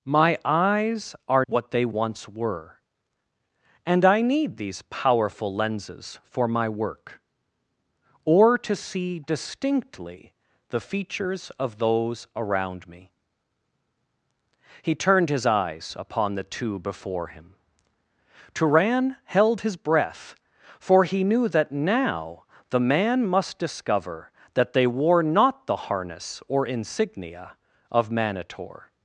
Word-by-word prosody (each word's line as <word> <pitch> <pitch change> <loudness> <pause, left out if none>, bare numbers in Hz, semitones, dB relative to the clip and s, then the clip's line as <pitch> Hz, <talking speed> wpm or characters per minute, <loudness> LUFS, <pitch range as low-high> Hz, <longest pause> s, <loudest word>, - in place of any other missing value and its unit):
"My 155 +4 +4
eyes 210 +5 +1
are 130 0 +4
what 120 0 -2
they 120 -1 +1
once 110 -1 -4
were, 105 -6 -6 1.1
and 180 +2 +3
I 195 +3 +7
need 275 +5 +1
these 100 -2 -8
powerful 110 -5 0
lenses 110 -1 -5
for 120 -2 -2
my 115 0 0
work, 110 0 -7 1.0
or 215 +10 +7
to 210 - -3
see 180 -3 -6
distinctly 155 - -5 0.4
the 120 - -2
features 190 - -5
of 120 -6 -4
those 115 +1 0
around 95 -4 -3
me." 90 +1 -22 1.7
He 160 -1 -1
turned 190 +1 +4
his 140 -5 -1
eyes 90 -7 0
upon 100 -1 -3
the 95 -1 -5
two 105 -6 -6
before 90 -2 -6
him. 85 +2 -21 1.0
Turan 225 - +3
held 215 +4 +3
his 220 -3 -3
breath 155 -2 -1 0.5
for 190 0 +6
he 190 +1 -1
knew 230 +4 +2
that 155 -7 +1
now 145 - -1 0.2
the 125 - +1
man 205 - +2
must 190 0 0
discover 100 - -4 0.2
that 125 - +1
they 130 -2 +5
wore 155 +8 +3
not 260 +13 +3
the - - -2
harness 90 -4 -6
or 135 +1 +1
insignia 100 - -6 0.3
of 120 -2 +1
Manator. 110 -6 -5
130 Hz, 120 wpm, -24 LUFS, -, 1.7 s, I